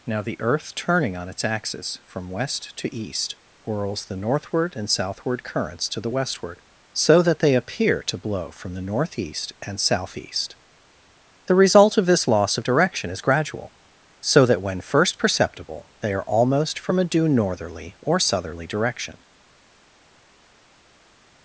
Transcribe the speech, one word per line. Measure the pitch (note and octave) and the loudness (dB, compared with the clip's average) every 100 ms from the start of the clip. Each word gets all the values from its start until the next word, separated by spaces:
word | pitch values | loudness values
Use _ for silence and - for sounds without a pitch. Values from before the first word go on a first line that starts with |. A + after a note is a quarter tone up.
Now, | - A2 | -4 -4
the | G#2 - | -4 -4
earth | A2+ D3+ - | -2 -2 -4
turning | - - F3 B2 | -8 0 0 0
on | F#2 F2+ | -4 -10
its | F#2 | -6
axis | A2 A2 - - - - | -4 -4 -6 -10 -10 -14
from | _ F#2+ F2+ | _ -12 -8
west | F#2 C3+ - - - | -6 -6 -6 -10 -10
to | - | -8
east, | A#2+ F#2+ - - - _ _ | -8 -8 -8 -8 -10 _ _
whirls | - G#2 G2+ - | -6 -4 -4 -6
the | - F#2+ | -8 -6
northward | G#2 D3 - E3+ E3+ | -2 -2 0 -2 -2
and | B2+ G#2 | -4 -4
southward | - F#2+ - C3 B2 | -2 -4 -4 -6 -6
currents | - C#3 E2+ F2 - | -4 -6 -6 -6 -8
to | - | -6
the | A2+ | -4
westward, | C3 C3 - F2 F2 _ _ _ | -4 -4 -6 -12 -14 _ _ _
so | - - E3 | -2 6 6
that | E3+ D#3 | 6 2
they | D3+ | 4
appear | B2+ - - A3 F2 | 2 0 -2 0 0
to | - G2+ | -4 -6
blow | G#2+ G2 D2+ | -4 -4 -6
from | - F#2+ | -10 -10
the | F#2 | -8
northeast | F#2+ A2 D#3+ - D#2+ - - - | -4 -2 -2 -4 -6 -8 -12 -12
and | - G2 | -10 -4
southeast. | - G2 F2 - - - - - _ _ _ _ _ _ _ _ - | 0 0 -2 -12 -8 -8 -8 -12 _ _ _ _ _ _ _ _ 2
The | |
result | F#3 F#3+ G#3 G#3 - | 6 8 10 8 6
of | F3+ | 4
this | F3+ - | 2 4
loss | G#2+ G2+ - | 2 2 0
of | |
direction | A2+ B2+ F3+ - F2 | 0 2 2 -2 -8
is | - | -2
gradual; | - C#3 D3+ - - _ _ _ _ _ | 2 2 0 -8 -14 _ _ _ _ _
so | - D3+ A#2+ | 4 6 8
that | G2 | 4
when | F#2+ F#2 | 0 -6
first | - C#3 F3+ - | 0 2 2 0
perceptible, | A3 - A2+ - D#2 D#2 - _ | -2 2 0 -2 -14 -14 -14 _
they | A2 | -4
are | F#2+ - | -2 0
almost | G#2+ B2 C#3 D3+ - | 2 4 2 -2 -6
from | - F#3 | -2 0
a | |
due | F3+ E3 D#3+ | 0 0 2
northerly | C3 G2 F2 E2 E2 E2 - | 2 0 -4 -10 -12 -16 -10
or | - F3 | -2 -2
southerly | - F#2+ F2 E2 E2 | 0 -2 -4 -10 -8
direction. | G#2 A#2 - - - _ _ _ _ _ _ _ _ _ _ _ _ _ _ _ _ _ _ _ _ _ _ | -2 -2 -4 -12 -14 _ _ _ _ _ _ _ _ _ _ _ _ _ _ _ _ _ _ _ _ _ _